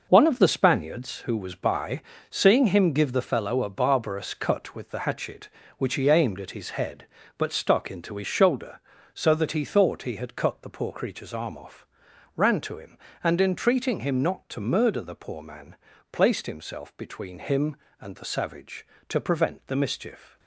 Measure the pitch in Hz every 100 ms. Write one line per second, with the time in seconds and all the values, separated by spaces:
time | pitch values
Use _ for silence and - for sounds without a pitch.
0 | _ 190 311 247 196 - 185 123 78 101
1 | - - - 113 92 90 117 80 78 143
2 | - - - - 196 240 233 202 185 139
3 | 147 123 - 120 101 127 104 95 127 131
4 | 110 98 - - - - - 113 101 -
5 | - - - - - - - _ 131 -
6 | 139 160 135 95 98 107 - - 92 73
7 | - - - _ 156 - - 131 - 92
8 | - 101 104 - 190 139 - - _ -
9 | _ - 160 156 156 160 143 202 175 82
10 | 127 98 123 - 135 - - - 110 -
11 | 110 - 98 113 117 73 71 - _ _
12 | _ - _ - 214 190 - 82 73 -
13 | - - 170 170 190 180 233 262 254 156
14 | 127 131 147 190 _ - 104 175 240 135
15 | 85 90 - 82 78 76 73 - _ -
16 | _ - 208 - - 78 - 76 73 -
17 | 110 - 95 90 - 139 151 147 _ _
18 | 98 95 - - 92 76 - - - _
19 | _ 151 - 160 160 - - 135 143 -
20 | 87 - - _